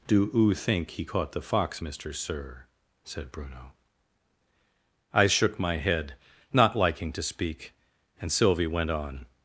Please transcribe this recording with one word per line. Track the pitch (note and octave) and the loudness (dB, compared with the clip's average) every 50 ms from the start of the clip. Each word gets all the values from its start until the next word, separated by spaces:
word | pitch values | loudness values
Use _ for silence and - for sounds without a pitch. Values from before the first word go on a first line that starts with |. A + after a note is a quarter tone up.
| _ | _
Do | - G#2+ G2+ G2+ G#2 - | 4 4 4 4 4 4
oo | A#2 A2 G#2+ F#2+ | 4 4 4 4
think | - - - A2 F2 D#2+ - | 2 0 0 0 0 -2 -4
he | - - | -8 -8
caught | F2 - - G2 D#2+ - | -8 -4 -2 -4 -4 -2
the | - - | -6 -8
Fox, | - - - G#2+ F2 D#2+ - - | -4 0 0 0 0 0 -4 -8
Mister | E2+ D#2 D2 - - D#2 | -8 -8 -8 -10 -10 -10
Sir?" | D2+ - - - D#2+ D2 C#2 C2 - C2 - _ _ _ _ _ _ _ _ | -8 -8 -6 -6 -6 -6 -8 -10 -14 -18 -20 _ _ _ _ _ _ _ _
said | - - D#2 C#2 C2 | -12 -10 -10 -10 -10
Bruno. | - D2 C#2+ C2+ B1+ B1+ B1+ C2 _ _ _ _ _ _ _ _ _ _ _ _ _ _ _ _ _ _ _ _ _ _ _ _ _ _ _ _ | -10 -12 -12 -10 -12 -14 -16 -20 _ _ _ _ _ _ _ _ _ _ _ _ _ _ _ _ _ _ _ _ _ _ _ _ _ _ _ _
I | - A2 G2+ | 4 6 6
shook | G2 - - A#2 - - | 6 6 4 2 2 2
my | - F#2 F2 E2+ | 0 -2 -2 -2
head, | D#2 C#2+ F#2+ F2 D#2+ D2 C#2+ - _ _ - - _ _ _ | 0 0 0 0 0 -2 -8 -14 _ _ -20 -20 _ _ _
not | - C3 A#2 G#2+ - | 4 4 4 6 4
liking | A2+ F#2+ F2 E2 - F#2 D#2+ D2+ | 2 2 2 2 -2 -6 -6 -6
to | - | -6
speak: | F2 - - - F2+ E2 D#2 - - - _ _ _ _ _ _ _ _ _ _ | -8 -8 -6 -4 -4 -6 -4 -8 -16 -20 _ _ _ _ _ _ _ _ _ _
and | - E2+ | -4 -4
Sylvie | - - A#2 G2 F2+ E2 F2 | 2 4 4 4 4 4 2
went | D#2+ D#2+ E2+ E2 D#2 | 0 0 0 0 0
on. | D#2+ D2+ D2 C#2+ C2+ C2+ C2 _ _ _ | -2 -2 -4 -6 -10 -12 -14 _ _ _